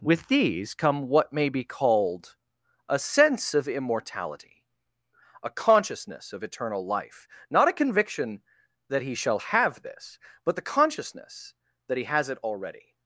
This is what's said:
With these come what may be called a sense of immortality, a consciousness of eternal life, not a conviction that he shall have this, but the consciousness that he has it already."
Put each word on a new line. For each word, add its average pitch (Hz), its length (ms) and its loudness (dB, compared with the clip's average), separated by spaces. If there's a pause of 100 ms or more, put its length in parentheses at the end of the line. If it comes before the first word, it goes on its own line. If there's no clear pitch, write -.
With 165 280 2
these 127 440 0
come 143 360 0
what 143 220 4
may 147 180 0
be 131 140 -4
called 104 720 0 (540)
a 139 80 0
sense - 560 2
of 143 140 2
immortality, 113 1000 -6 (760)
a 120 80 -6
consciousness - 840 2
of 98 100 -10
eternal 107 400 -6
life, 98 440 -6 (240)
not 202 160 6
a 349 60 2
conviction 190 680 -2 (480)
that 135 140 -2
he 135 100 -6
shall 113 240 0
have 214 460 0
this, - 340 -16 (260)
but 165 120 0
the 175 80 -6
consciousness - 880 -2 (320)
that 127 140 -2
he 120 60 -6
has 147 240 0
it 131 100 -6
already." 98 560 -8 (100)